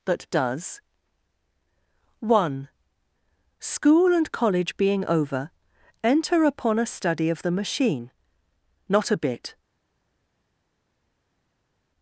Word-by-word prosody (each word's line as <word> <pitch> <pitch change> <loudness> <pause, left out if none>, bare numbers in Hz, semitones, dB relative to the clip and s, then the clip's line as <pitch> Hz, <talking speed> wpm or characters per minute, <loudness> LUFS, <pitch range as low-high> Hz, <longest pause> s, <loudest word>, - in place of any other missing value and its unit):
But 180 -2 -3
does 155 - -3 1.4
one, 175 - +1 0.9
school 335 +5 +4
and 325 -3 +1
college 190 -4 -1
being 195 -1 +1
over, 150 -2 -2 0.5
enter 315 +7 +3
upon 255 -7 +1
a 235 - +1
study 165 -7 -2
of 165 - -4
the 175 - -2
machine? 190 - -2 0.8
Not 205 +3 +1
a 215 - +2
bit. 130 -7 -6
195 Hz, 90 wpm, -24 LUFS, 160-240 Hz, 1.4 s, school